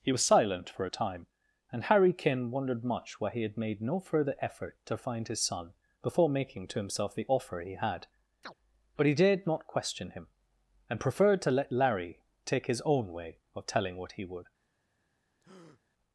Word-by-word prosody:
He 135 - +2
was 125 -2 +3
silent 90 -4 +5
for 95 - -5
a 90 - -4
time, 90 -5 -4 0.5
and 120 -2 -5
Harry 190 -4 +7
Kin 130 -9 -1
wondered 130 -3 -3
much 125 - -4
why - - -1
he 120 -1 -4
had 110 +1 -5
made 110 -1 -4
no 150 +12 -1
further 155 -7 0
effort - - -7
to - - -3
find 115 -3 -6
his 110 -2 -3
son 85 -1 -1 0.3
before 170 -3 +4
making 130 -9 -4
to 120 - -5
himself 100 -1 -3
the 110 - -4
offer 130 -9 0
he 95 +2 -10
had, - - -4 0.9
but 150 -1 +4
he 150 - +5
dared 195 +1 +5
not 160 -1 -1
question - - -4
him, - - -14 0.6
and - - -4
preferred 190 +9 +4
to - - +2
let 135 0 +1
Larry 120 -9 +1 0.2
take - - -1
his 120 0 -1
own 130 - +1
way 85 -1 -11 0.2
of - - -10
telling 90 -2 -1
what 90 0 -10
he 100 - -8
would. 90 0 -12
120 Hz, 185 wpm, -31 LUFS, 95-145 Hz, 0.9 s, Harry